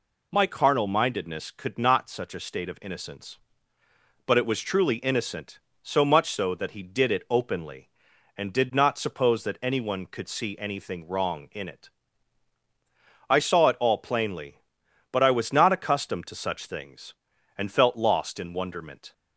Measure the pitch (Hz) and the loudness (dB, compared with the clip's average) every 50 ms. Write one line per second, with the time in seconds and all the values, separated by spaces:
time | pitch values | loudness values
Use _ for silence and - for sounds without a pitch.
0 | _ _ _ _ _ _ - 202 196 190 - - 143 139 143 127 107 98 98 104 | _ _ _ _ _ _ 0 0 0 0 0 2 4 4 4 4 0 2 2 2
1 | 120 131 120 98 80 82 80 80 - - _ - - 127 98 - 117 127 131 120 | 2 2 0 -4 -6 -6 -8 -8 -8 -12 _ -8 -8 -8 -6 0 2 4 4 2
2 | - - - - 90 - - 90 - - - - 90 90 85 - - 98 87 80 | 0 -6 -10 -10 -10 -10 -10 -12 -12 -8 -8 -6 -6 -6 -10 -12 -10 -10 -10 -10
3 | - - 71 65 - - - _ _ _ _ _ _ _ _ _ _ _ _ _ | -10 -14 -14 -16 -18 -20 -20 _ _ _ _ _ _ _ _ _ _ _ _ _
4 | _ _ _ _ _ - 123 120 107 113 110 - - - - 196 190 151 117 110 | _ _ _ _ _ 4 4 4 4 2 -2 -2 -2 0 2 2 2 2 0 0
5 | - 131 131 123 - - - 82 76 - - - _ _ _ _ _ - - 151 | 0 0 0 0 -2 -2 -8 -10 -10 -12 -20 -20 _ _ _ _ _ 0 2 2
6 | 147 143 143 160 156 - - - 101 92 90 - 101 92 - 107 92 90 92 127 | 4 6 6 4 4 2 -4 -2 -2 -2 -2 -2 -6 -8 -6 -12 -14 -8 0 0
7 | 131 120 104 92 - _ 123 120 123 - 104 90 82 76 67 67 69 _ _ _ | 2 2 2 -2 -2 _ 0 0 0 0 -4 -4 -4 -10 -14 -16 _ _ _ _
8 | _ _ _ _ _ _ _ - 101 101 95 131 131 127 127 139 139 143 - - | _ _ _ _ _ _ _ -8 -8 -2 0 0 -2 0 2 2 2 2 2 -2
9 | - - _ - 131 123 117 110 - 104 95 - - 127 135 131 113 104 98 95 | -8 -8 _ 2 2 2 2 2 -2 -6 -6 -4 -4 -4 -2 -2 -2 -4 -4 -4
10 | 92 - - 113 95 - - - 120 104 98 - 104 104 101 98 - - 95 87 | -6 -10 -10 -12 -10 -10 -8 -8 -6 -8 -8 -8 -8 -8 -8 -8 -8 -8 -10 -10
11 | 80 80 92 95 95 90 82 76 71 _ _ 104 98 85 - _ - - _ _ | -8 -6 -2 -2 -2 -2 -4 -6 -10 _ _ -10 -10 -10 -10 _ -20 -20 _ _
12 | _ _ _ _ _ _ _ _ _ _ _ _ _ _ _ _ _ _ _ _ | _ _ _ _ _ _ _ _ _ _ _ _ _ _ _ _ _ _ _ _
13 | _ _ _ _ _ _ 131 151 147 - - 175 160 135 120 - 123 117 110 101 | _ _ _ _ _ _ 2 2 4 4 4 6 6 4 4 2 2 2 2 0
14 | - - 123 117 113 104 95 82 73 71 _ _ _ _ _ _ _ _ _ _ | -2 -4 -2 -2 -2 -2 -4 -8 -10 -12 _ _ _ _ _ _ _ _ _ _
15 | _ _ - 127 131 135 127 120 110 - 135 143 165 190 190 - - - 143 143 | _ _ 0 4 4 4 4 2 0 2 4 6 6 6 4 0 0 -2 -2 -2
16 | - - 110 87 85 - - - - 92 82 - - - 90 78 71 69 65 - | 0 -6 -6 -6 -6 -10 -14 -8 -6 -6 -6 -6 -8 -10 -10 -10 -10 -12 -18 -20
17 | - - - _ _ _ _ _ _ _ _ - 101 101 - - 131 123 - 117 | -20 -20 -20 _ _ _ _ _ _ _ _ -8 -8 -2 4 4 4 4 4 2
18 | 110 110 95 80 78 - - - 90 87 87 90 92 92 87 85 80 76 69 65 | 2 2 2 2 -2 -6 -10 -8 -10 -6 -6 -6 -6 -6 -8 -10 -12 -12 -16 _
19 | - - _ _ _ _ _ | -20 -20 _ _ _ _ _